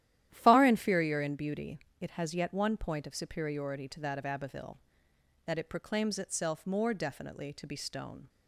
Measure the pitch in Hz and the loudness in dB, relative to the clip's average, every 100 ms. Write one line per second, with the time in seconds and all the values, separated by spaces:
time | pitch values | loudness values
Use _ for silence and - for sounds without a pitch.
0 | _ _ _ - 233 247 269 214 - 180 | _ _ _ 6 10 10 10 6 4 2
1 | 156 147 143 143 147 147 143 160 - _ | 2 0 -2 -4 -4 -4 -8 -12 -18 _
2 | 165 - 165 175 175 185 214 214 - 151 | -10 -4 -4 -2 -2 0 0 0 -2 -4
3 | 143 - 165 - 151 147 143 139 135 - | -6 -8 -8 -4 -4 -4 -4 -6 -10 -6
4 | 147 139 139 139 135 - - - _ _ | -4 -4 -4 -6 -6 -8 -12 -16 _ _
5 | _ _ _ _ - 160 - 170 - 214 | _ _ _ _ -6 -4 -4 -8 -4 0
6 | 214 196 190 - 165 156 185 190 226 202 | 0 -2 -4 -2 -2 -2 -2 0 0 0
7 | 151 - 143 - 143 147 147 143 - 135 | -4 -4 -12 -8 -10 -10 -10 -8 -8 -8
8 | 131 135 135 _ | -10 -12 -18 _